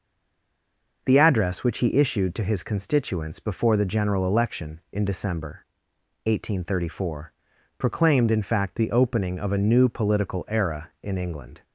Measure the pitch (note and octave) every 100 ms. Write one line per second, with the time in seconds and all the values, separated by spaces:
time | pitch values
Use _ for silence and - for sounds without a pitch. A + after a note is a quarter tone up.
0 | _ _ _ _ _ _ _ _ _ _
1 | - C3+ D#3+ A#2+ F2+ F#2 B2 - A#2+ C3+
2 | C#3+ G#2 F#2+ - F#2 G2+ - G2+ - D3
3 | - F2 D#2 - - F#2 A#2 G#2+ G2 G#2+
4 | G#2 G2 F#2 G#2+ A#2 - D#2 D#2 _ G2+
5 | G2+ F#2+ G2+ E2+ D2+ D2+ _ _ _ _
6 | _ _ A2 A2 - F#2+ F2 F#2+ E2+ -
7 | F2+ D2+ D#2 _ _ _ _ _ A#2+ -
8 | E3 C#3 A#2 A2 G2+ A2 G2 - A2+ A#2
9 | B2+ A2 F#2 F2+ F#2+ G2 G#2 A#2+ B2+ -
10 | G#2 G#2 G2 F2+ - A2 F#2 D#2 D#2+ _
11 | G2+ F#2+ F2+ D2+ A#1+ D2 _